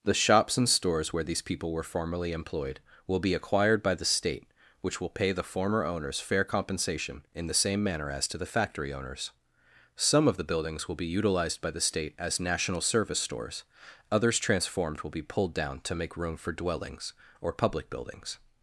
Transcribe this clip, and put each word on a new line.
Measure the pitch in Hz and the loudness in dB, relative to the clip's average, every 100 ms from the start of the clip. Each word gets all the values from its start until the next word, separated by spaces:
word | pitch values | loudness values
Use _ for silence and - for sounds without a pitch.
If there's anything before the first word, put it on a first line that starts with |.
The | 101 | 2
shops | 98 - 107 - - | 2 8 8 8 2
and | 120 | 4
stores | - 92 80 78 | 4 4 0 0
where | 85 | -2
these | 80 82 | -2 -4
people | - 82 82 | -4 -4 -2
were | 82 | -4
formerly | 80 90 82 87 87 | -4 -4 -2 -2 -2
employed | 82 80 82 69 69 _ - | -4 -4 -4 -4 -8 _ -16
will | - 92 | -2 2
be | 95 | 2
acquired | 85 - 101 104 110 | 0 2 4 6 4
by | 98 | 2
the | 90 | 0
State, | 78 - 87 65 - _ - _ | 0 0 0 -4 -10 _ -20 _
which | 95 - | -6 -4
will | 90 | -6
pay | - 98 | 0 0
the | 90 | 0
former | - 92 95 110 | -4 -2 0 0
owners | 82 85 73 - | 0 -2 -4 -6
fair | - 98 | 0 0
compensation | 98 101 - 95 - 78 - 73 _ | 2 -2 -2 -2 -2 -2 -6 -10 _
in | 82 | -8
the | 82 | 0
same | - 101 101 | 2 2 2
manner | 101 80 73 | 2 0 -4
as | 69 - | -4 -4
to | 82 | -4
the | 87 | -2
factory | 117 104 - 69 | 0 0 -2 -6
owners. | 69 64 67 - _ _ _ _ - _ | -6 -8 -8 -10 _ _ _ _ -20 _
Some | - - 147 147 | 0 4 6 6
of | 92 | 2
the | |
buildings | 80 82 80 78 - | 0 0 0 -6 -6
will | |
be | 82 85 90 | -4 -2 2
utilized | 104 92 82 - | 2 2 0 -2
by | 85 | -6
the | 80 | -2
State | - 82 76 - | -2 -2 -6 -6
as | 85 - | -4 -2
National | 90 87 - 87 | 0 0 0 0
Service | - 113 101 76 | 2 0 0 -2
Stores, | - 62 58 - - _ - - _ | -4 -6 -8 -10 -16 _ -20 -20 _
others | 107 117 - | 4 4 2
transformed | - 95 - - 80 78 | 2 2 2 -2 -2 -2
will | 78 | -6
be | 82 | -6
pulled | 76 - 92 | -4 0 0
down | 82 73 67 | 0 -4 -4
to | - | -6
make | 85 85 | -4 -4
room | - 85 80 | -4 -4 -4
for | - | -6
dwellings, | 80 87 78 - 67 - - - _ | -2 -2 -2 -6 -10 -12 -14 -20 _
or | 85 | -6
public | - - 76 - | 0 0 0 -6
buildings... | 62 60 - - - - _ | -8 -8 -12 -14 -14 -18 _